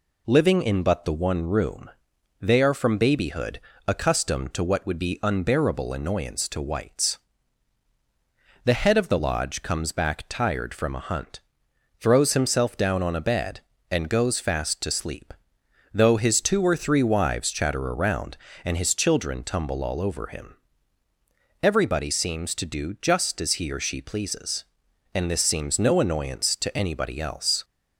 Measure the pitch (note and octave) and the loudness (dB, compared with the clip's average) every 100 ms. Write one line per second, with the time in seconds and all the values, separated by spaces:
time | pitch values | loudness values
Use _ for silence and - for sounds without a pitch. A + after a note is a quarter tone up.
0 | _ _ - C3 E3+ F#3 A#2 G2 F2+ F2 | _ _ 4 4 6 2 2 2 2 2
1 | - D#2 F2+ F2+ E2 G#2+ D#2 G1+ - _ | 0 0 0 0 0 0 0 -4 -18 _
2 | _ _ _ _ F#2+ A#2+ C#3 C#3 A#2+ G#2 | _ _ _ _ 2 4 4 2 0 4
3 | A#2 C#3+ D#2 E2 A1 - - - - G2 | 2 2 -2 -4 -8 -8 -20 -8 -4 0
4 | D#3+ E3 - C#2 C2 - F2 G2 - E2 | 0 0 0 -2 -4 -4 -2 -2 -2 -4
5 | F2 F2+ G#2 G2 F2+ C#3 C3 C#2 B1 C2 | -4 -2 0 0 2 2 0 -2 -6 -4
6 | D2+ G2+ B1+ G1+ - - C#2+ C#2+ - - | -4 -4 -4 -6 -6 -6 -4 -6 -8 -4
7 | - - _ _ _ _ _ _ _ _ | -4 -4 _ _ _ _ _ _ _ _
8 | _ _ _ _ _ _ - B2 G#3 G#3+ | _ _ _ _ _ _ 0 4 4 4
9 | F#3 E2+ C#2+ A#1+ C#2 - - E2 D#2+ - | 4 0 2 0 -2 -6 -4 -2 -2 0
10 | D#2 D#2 - - A#2 C2+ A#1 - D2 C2 | -2 -2 -8 -4 -2 -2 -6 -6 -4 -4
11 | - E2 - - _ _ _ _ _ _ | -4 -6 -6 -18 _ _ _ _ _ _
12 | A2+ B2+ C#3+ C3+ B2+ B2+ A#2+ - F#2+ F#2+ | 4 6 6 2 2 2 0 0 0 2
13 | F2 E2+ D#2+ A#2 E2+ - _ _ _ F2 | 0 0 0 -2 -4 -10 _ _ _ -4
14 | D#2 A2+ B2 - - D#2+ D#2 - - - | 0 0 0 -2 -2 -2 -2 -6 -4 -4
15 | E2 - - - _ _ _ _ _ G2+ | -6 -10 -12 -20 _ _ _ _ _ 4
16 | A2+ A2+ A#2 G#2 - G3+ F3+ E3 - D3 | 6 6 4 2 2 2 2 2 2 4
17 | A#2+ G#2+ D#2 A#1+ - - D2+ C2+ C2 B1 | 4 4 2 0 -4 -2 -2 0 -4 0
18 | G2 C#2+ - - - - F2 E2+ F2+ - | 0 0 -4 -14 -20 -8 -4 -2 -2 2
19 | E3+ D#3 D2 B1+ - F#2 D2 C2+ B1+ C2+ | 2 2 0 -6 -4 -4 -2 -2 -2 -2
20 | G2 D2 A1 - - - _ _ _ _ | -4 -4 -10 -10 -16 -20 _ _ _ _
21 | _ _ _ _ _ _ E3 G#3+ C#3+ D#2 | _ _ _ _ _ _ 2 4 2 0
22 | D2 - F#2 D#2+ E2+ - E2+ D2 D2 D2 | -2 -2 -2 -4 -6 -6 -6 -6 -6 -4
23 | - F3 - - E2 - D#2 C#2 - C2+ | 0 0 0 -4 -4 -2 -4 -4 -6 -8
24 | - G#2+ G2+ - - - - _ _ _ | -8 -6 -6 -8 -6 -8 -10 _ _ _
25 | _ F#2+ F2 E2+ - D#2+ D2 D2 A#2 B2+ | _ -2 0 0 0 -2 -2 0 2 4
26 | G#2 D#2 C2+ B1+ - - - - F#2+ D2 | 2 0 -4 -4 -4 -2 -4 -2 -4 -4
27 | C2+ C2 D#2 - - - - _ _ | -6 -4 -8 -4 -2 -2 -6 _ _